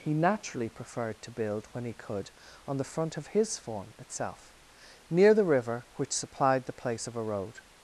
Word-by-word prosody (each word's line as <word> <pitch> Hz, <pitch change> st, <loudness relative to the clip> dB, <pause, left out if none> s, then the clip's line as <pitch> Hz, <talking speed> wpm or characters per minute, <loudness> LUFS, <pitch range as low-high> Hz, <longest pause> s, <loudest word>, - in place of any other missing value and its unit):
He 150 Hz, -1 st, -1 dB
naturally 160 Hz, -, +1 dB
preferred 115 Hz, -2 st, -7 dB
to 115 Hz, -, -12 dB
build 110 Hz, -3 st, -4 dB
when 125 Hz, -1 st, -8 dB
he 115 Hz, -, -6 dB
could 100 Hz, -2 st, -8 dB, 0.3 s
on 140 Hz, -, -3 dB
the 135 Hz, -1 st, -3 dB
front 160 Hz, 0 st, -3 dB
of 160 Hz, +6 st, -5 dB
his 220 Hz, 0 st, +3 dB
form 105 Hz, -5 st, -9 dB
itself, -, -, -8 dB, 0.6 s
near 200 Hz, +6 st, +10 dB
the 220 Hz, -1 st, +6 dB
river, 120 Hz, -6 st, +2 dB
which 140 Hz, -1 st, -5 dB
supplied 130 Hz, -2 st, +2 dB
the -, -, -8 dB
place 115 Hz, -1 st, -4 dB
of 120 Hz, -1 st, -9 dB
a 115 Hz, -, -2 dB
road. 100 Hz, -4 st, -5 dB
125 Hz, 190 wpm, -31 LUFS, 115-155 Hz, 0.6 s, near